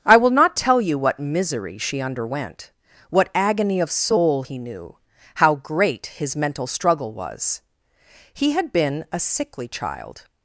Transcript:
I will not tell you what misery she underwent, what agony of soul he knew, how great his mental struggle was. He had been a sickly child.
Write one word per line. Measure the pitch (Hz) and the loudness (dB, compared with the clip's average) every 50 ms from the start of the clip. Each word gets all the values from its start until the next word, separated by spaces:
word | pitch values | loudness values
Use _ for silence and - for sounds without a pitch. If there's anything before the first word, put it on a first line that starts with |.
| _ | _
I | - 226 | 8 8
will | 233 233 247 | 8 8 6
not | 254 269 311 349 - | 6 6 4 4 2
tell | - - 254 254 247 | 0 2 2 2 4
you | 220 175 147 | 2 0 0
what | 139 135 131 - - | 2 2 2 0 0
misery | 143 143 151 175 190 - 156 117 98 85 92 | -4 -2 -2 -2 -2 -2 -4 -6 -6 -8 -8
she | 107 - - - 135 | -8 -8 -6 -6 -4
underwent, | 131 131 131 127 117 113 131 147 131 85 - - - _ _ _ _ _ _ _ _ _ | -6 -4 -4 -6 -6 -4 -4 -6 -6 -8 -12 -18 -20 _ _ _ _ _ _ _ _ _
what | - - - - - | 2 2 2 2 0
agony | 185 196 208 214 208 208 202 190 185 | 0 0 2 0 0 0 0 0 -2
of | 170 151 | -2 -2
soul | - - - - 226 190 170 160 143 135 | -4 -6 -2 0 2 2 4 2 2 0
he | 135 - 139 127 | -4 -8 -10 -10
knew, | 120 120 110 90 85 82 - _ _ _ _ _ _ - _ | -10 -10 -10 -12 -14 -16 -18 _ _ _ _ _ _ -18 _
how | - 175 156 151 | 4 4 4 4
great | 139 - - 156 165 202 185 123 - - | 0 -4 -6 0 0 2 0 0 -6 -12
his | - - - 151 135 - | -18 -8 -8 -8 -6 -4
mental | 151 151 143 143 - 127 | -2 -4 -4 -2 -6 -8
struggle | - - - - 175 170 147 135 110 | -8 -6 0 2 2 2 2 -2 -10
was. | 110 95 92 65 53 - - - - - _ _ _ _ _ _ _ _ _ _ - - - _ _ | -8 -8 -10 -10 -8 -8 -8 -8 -8 -10 _ _ _ _ _ _ _ _ _ _ -20 -20 -20 _ _
He | - 277 294 | -2 -2 0
had | 285 330 240 - | 0 -2 -4 0
been | - 175 156 139 139 151 160 _ | 0 0 0 2 -2 -4 -6 _
a | - 175 | -8 -6
sickly | - - - - 285 _ - - 120 120 | -6 -6 -4 -6 -6 _ -8 -12 -12 -10
child. | - - - 82 71 62 52 55 - - - _ _ _ | -8 -8 -6 -8 -8 -8 -12 -16 -18 -20 -20 _ _ _